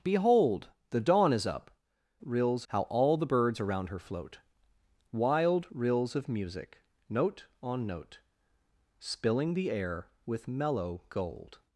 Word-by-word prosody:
Behold! 205 Hz, +6 st, +4 dB, 0.2 s
the 120 Hz, -, 0 dB
Dawn 180 Hz, -, +6 dB
is 115 Hz, -5 st, +1 dB
up: -, -, -5 dB, 0.5 s
rills! 120 Hz, 0 st, 0 dB
How -, -, 0 dB
all 135 Hz, +7 st, +3 dB
the 165 Hz, -, 0 dB
birds 120 Hz, -4 st, +2 dB
around 95 Hz, -2 st, -3 dB
her 95 Hz, -, -7 dB
float, 85 Hz, -, -11 dB, 0.7 s
Wild 160 Hz, +9 st, +3 dB
rills 120 Hz, 0 st, 0 dB
of 145 Hz, 0 st, -3 dB
music, 95 Hz, -7 st, -6 dB, 0.3 s
note -, -, -1 dB
on 125 Hz, -1 st, -4 dB
note, 90 Hz, -7 st, -9 dB, 0.8 s
Spilling 135 Hz, +9 st, 0 dB
the 185 Hz, +1 st, -1 dB
air 90 Hz, -3 st, -4 dB, 0.2 s
with 115 Hz, -1 st, -5 dB
mellow 125 Hz, -10 st, -3 dB
gold. -, -, -7 dB
120 Hz, 135 wpm, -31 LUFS, 105-150 Hz, 0.8 s, Dawn